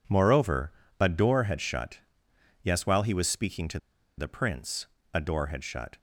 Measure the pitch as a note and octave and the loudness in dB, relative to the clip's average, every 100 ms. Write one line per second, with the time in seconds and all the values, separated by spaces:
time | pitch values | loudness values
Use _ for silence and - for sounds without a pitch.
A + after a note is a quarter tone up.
0 | - G2 G2 C#3+ B2 C2+ D2 _ _ _ | 2 4 6 6 4 -2 -4 _ _ _
1 | F#2+ E2 A2 C3 G#2 - - B1+ A#1 - | 0 4 2 2 0 -4 -4 -6 -8 -14
2 | _ _ _ _ _ _ F2+ F2 - G2 | _ _ _ _ _ _ -2 0 2 2
3 | G#2+ F#2 F2 - G2 - E2 - _ _ | 2 0 0 -2 -4 -4 -6 -6 _ _
4 | _ - D#2 - A#2+ C#2+ - - - _ | _ -10 -10 -4 -4 -4 -8 -10 -12 _
5 | _ E2+ D2+ D#2 C#2+ C#2+ - C2 A#1 - | _ -4 -2 -2 -2 -6 -8 -10 -10 -14